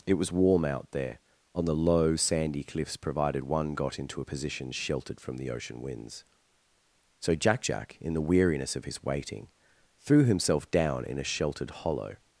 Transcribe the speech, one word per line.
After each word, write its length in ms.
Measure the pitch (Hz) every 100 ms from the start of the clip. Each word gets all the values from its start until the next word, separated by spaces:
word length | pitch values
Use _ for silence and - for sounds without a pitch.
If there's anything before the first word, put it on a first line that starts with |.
It 100 | -
was 160 | 92 90
warm 340 | 87 92 92
out 260 | 76 67 -
there, 280 | 71 64 58 _ _ _
on 120 | 87
the 100 | 82
low, 400 | 78 82 85 80
sandy 480 | 80 - 82 78 71
cliffs, 340 | - 80 76 -
provided 460 | 80 73 73 67
one 320 | 65 78 76
got 240 | 73 69 -
into 200 | 67 -
a 60 |
position 460 | 65 71 73 - 65
sheltered 480 | 64 - 69 - -
from 180 | - 64
the 140 | 65
ocean 280 | 60 - 58
winds. 440 | 65 58 57 - _ _ _ _ _ _ _ _ _ _
So 160 | -
Jack 260 | 82 110 107
Jack, 360 | - 52 - -
in 120 | 82
the 80 | 80
weariness 540 | 78 90 92 71 65
of 100 | 67
his 180 | 67 -
waiting, 460 | 67 69 71 50 - _ _ _ _ _
threw 240 | - 147
himself 480 | 131 92 - 76 -
down 340 | 87 78 64
in 140 | 58 67
a 40 |
sheltered 480 | 69 - 76 71 71
hollow. 440 | - - 69 50 - _ _